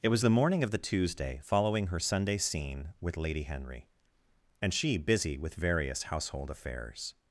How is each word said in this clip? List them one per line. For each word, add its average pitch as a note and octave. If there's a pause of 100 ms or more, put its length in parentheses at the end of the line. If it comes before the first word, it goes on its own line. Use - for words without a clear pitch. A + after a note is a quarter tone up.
It A2+
was A2+
the A#2+
morning D3
of G#2
the G#2+
Tuesday C#2+
following G#2
her F2
Sunday G2
scene C#2+ (120)
with F2
Lady D#2+
Henry, C2+ (760)
and G2
she B2+
busy D#2
with D#2+
various D#2+
household C#2+
affairs. B1 (160)